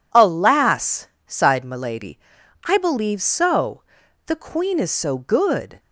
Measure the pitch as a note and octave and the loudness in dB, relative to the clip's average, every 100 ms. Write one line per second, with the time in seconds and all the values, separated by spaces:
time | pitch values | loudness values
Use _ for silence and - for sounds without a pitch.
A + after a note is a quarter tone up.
0 | _ A#3+ G3+ E3 G3+ D4 B3 C#3 - - | _ 6 6 4 2 4 2 0 -4 -8
1 | - _ _ - D3+ C3 B2+ B2 B2+ A2+ | -10 _ _ 2 2 2 -4 -8 -6 -6
2 | G2 - _ _ _ _ - G4 F4+ B3+ | -10 -16 _ _ _ _ -2 0 0 -2
3 | G#3+ G3+ - - F4+ B3 B2 - _ _ | -2 -4 -4 0 0 0 -2 -8 _ _
4 | _ _ - D#4+ - D#4+ F#4 F4+ F#3 - | _ _ -8 -8 -4 -4 -2 -2 -2 -4
5 | D#3 C3 B2+ A#3+ G4 G3 - - _ | -4 -6 0 0 2 -2 -6 -18 _